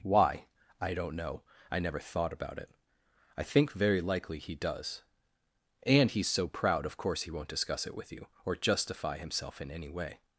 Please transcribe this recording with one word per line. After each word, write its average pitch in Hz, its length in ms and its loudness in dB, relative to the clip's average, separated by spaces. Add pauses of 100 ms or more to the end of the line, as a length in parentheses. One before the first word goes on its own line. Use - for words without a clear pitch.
"Why, 90 420 6 (340)
I 90 140 -2
don't 85 220 -2
know; 80 280 -4 (260)
I 90 100 0
never 85 200 0
thought 82 340 -2
about - 240 -6
it. - 120 -10 (680)
I 78 60 -2
think 143 280 4
very 101 300 4
likely 85 380 -2
he 82 160 -8
does." - 480 -6 (800)
"And 131 280 6
he's 101 180 0
so 90 200 0
proud, 85 380 2
of - 120 -6
course 87 260 -2
he 80 80 -8
won't 76 160 -6
discuss - 380 -4
it - 100 -10
with - 160 -10
you, - 160 -12 (180)
or 90 100 0
justify 82 600 0
himself 80 440 -6
in 71 100 -8
any 78 180 -8
way. 82 300 -8 (180)